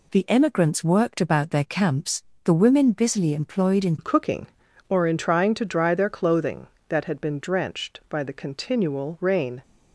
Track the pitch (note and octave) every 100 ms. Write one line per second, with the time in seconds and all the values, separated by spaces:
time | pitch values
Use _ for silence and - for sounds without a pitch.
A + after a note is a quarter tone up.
0 | _ G3 - A#3 D4+ - D#3+ - D#3+ F#3+
1 | A#3 - F3+ D3+ D3 D3 C#3+ F3+ F#3+ C3+
2 | - - - - - E3 A3+ C#4 C4+ G3+
3 | A#3 G#3+ E3 D3 D3+ - F#3 G3 F#3+ D#3
4 | - D4+ A#3 G#2+ - _ _ - _ F#3+
5 | E3+ E3 - E3+ G3 A3 G3 E3 E3+ F3
6 | G3+ - E3+ E3 D3+ C#2 - _ _ D#3
7 | D#3 D3 D#3 D3 - F#3 B2 - - -
8 | _ D#3 C3+ - C#3+ C#3 - B3+ E3+ C#3
9 | C#3 E3+ F3+ F#3+ B2+ B2 _ _ _